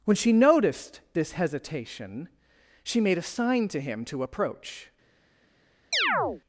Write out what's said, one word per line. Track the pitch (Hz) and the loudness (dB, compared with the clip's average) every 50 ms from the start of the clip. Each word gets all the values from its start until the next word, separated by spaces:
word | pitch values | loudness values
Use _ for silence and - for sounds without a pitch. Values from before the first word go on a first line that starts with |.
| _ | _
When | - 208 | 2 0
she | - - 233 226 | 2 4 4 6
noticed | 226 247 285 330 311 220 160 131 - - - - - _ _ _ | 8 8 8 8 6 4 2 0 -2 -12 -16 -18 -20 _ _ _
this | 170 156 - - | -2 -2 -2 -2
hesitation | 175 180 151 143 139 - - 160 143 113 - - - 113 95 98 123 165 - _ _ _ _ _ _ _ _ _ _ _ | -2 -2 -2 -2 -6 -8 -8 -8 -8 -8 -10 -12 -12 -12 -10 -10 -10 -12 -12 _ _ _ _ _ _ _ _ _ _ _
she | - - 233 | -2 0 0
made | 214 196 185 170 | 2 2 2 0
a | 165 | -2
sign | - - - 233 240 254 247 220 | -6 -4 -2 0 0 2 0 0
to | 196 - 143 | 0 -4 -4
him | 135 135 110 107 117 | -4 -4 -6 -6 -6
to | - 156 131 131 | -8 -4 -6 -6
approach. | - - - 202 131 - - - - - - - - _ _ _ _ _ _ _ _ _ _ _ _ _ _ _ _ _ _ _ _ - - - - 762 571 359 294 - 311 _ | -6 -2 -2 -2 -2 -4 -8 -14 -16 -16 -16 -20 -20 _ _ _ _ _ _ _ _ _ _ _ _ _ _ _ _ _ _ _ _ -4 -2 0 0 0 0 0 -2 -4 -8 _